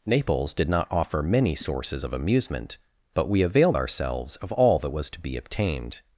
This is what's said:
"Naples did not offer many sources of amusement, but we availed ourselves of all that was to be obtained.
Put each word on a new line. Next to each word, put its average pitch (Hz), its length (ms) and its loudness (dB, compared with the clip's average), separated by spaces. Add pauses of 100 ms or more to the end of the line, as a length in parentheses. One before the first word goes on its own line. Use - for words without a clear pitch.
"Naples 82 480 0
did 76 160 0
not 85 220 2
offer 80 300 0
many 92 340 2
sources 67 480 -2
of 64 100 -6
amusement, 71 640 -2 (360)
but 85 160 0
we 101 120 4
availed 127 360 4
ourselves 64 640 -2
of - 160 -10
all 117 260 6
that 71 120 -4
was 73 200 -4
to - 80 -14
be 65 160 -6
obtained. 65 680 -4 (160)